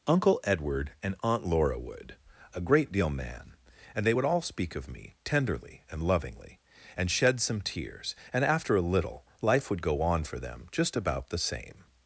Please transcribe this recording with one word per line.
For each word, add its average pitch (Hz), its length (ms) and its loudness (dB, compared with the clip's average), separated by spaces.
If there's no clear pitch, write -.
Uncle 185 360 6
Edward 73 500 0
and 98 180 -2
Aunt 113 240 2
Laura 78 340 2
would, 60 360 -12
a 90 80 -4
great 139 300 2
deal; 90 180 2
man 62 460 -8
and 107 120 -2
they 113 80 4
would 127 140 2
all 165 160 2
speak - 340 -6
of 71 120 -8
me - 260 -14
tenderly 117 680 -2
and 78 140 -6
lovingly, 80 560 -2
and 90 140 0
shed 127 300 4
some 107 220 -2
tears; - 520 -8
and 127 120 2
after 151 320 2
a 92 60 4
little, 85 440 0
life 120 280 2
would 90 120 -2
go 76 200 0
on 82 220 2
for 64 160 -8
them 62 320 -10
just - 260 -2
about 71 340 -2
the 85 80 -2
same." - 480 -8